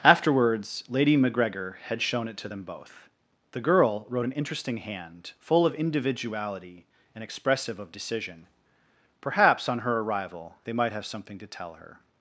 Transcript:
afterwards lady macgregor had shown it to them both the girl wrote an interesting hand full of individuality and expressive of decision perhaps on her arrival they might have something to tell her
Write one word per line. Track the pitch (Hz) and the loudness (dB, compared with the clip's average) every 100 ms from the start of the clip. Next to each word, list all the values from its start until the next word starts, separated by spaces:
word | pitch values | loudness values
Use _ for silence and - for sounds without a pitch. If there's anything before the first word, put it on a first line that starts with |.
afterwards | 143 170 160 135 120 113 101 - - | 8 6 6 4 4 2 -4 -14 -4
lady | 123 147 | 2 4
macgregor | 151 127 117 113 98 92 - | 6 4 2 0 0 -10 -12
had | - 113 | -8 -4
shown | - 123 113 | -2 -2 -4
it | 104 | -8
to | 101 | -10
them | 101 | -10
both | 90 80 - - - _ _ _ _ | -10 -12 -14 -20 -20 _ _ _ _
the | 131 | -4
girl | 123 180 123 104 107 | 2 4 4 2 -4
wrote | 123 | -2
an | 120 | -2
interesting | 143 147 151 - 113 | -2 -4 -6 -6 -6
hand | 107 98 85 85 - _ | -6 -10 -10 -16 -20 _
full | - 165 | 0 2
of | 165 | 2
individuality | 151 160 151 131 120 120 107 104 98 90 87 _ _ _ | 0 -2 0 0 -2 -4 -4 -6 -8 -12 -20 _ _ _
and | 110 | -16
expressive | 110 - 135 131 - 101 | -14 -4 2 2 0 -8
of | 92 | -12
decision | 101 - 113 95 82 85 _ _ _ _ _ _ _ | -12 -6 -6 -6 -14 -20 _ _ _ _ _ _ _
perhaps | 139 185 196 131 - | -4 6 6 6 0
on | 120 | -2
her | 120 117 | 0 0
arrival | 110 104 92 87 82 - | 0 -4 -4 -10 -14 -14
they | - | -6
might | 117 117 | 0 0
have | 104 98 | -2 -8
something | 107 95 101 | -12 -12 -16
to | 104 | -14
tell | - 87 | -12 -12
her | 80 80 80 _ _ | -12 -20 -20 _ _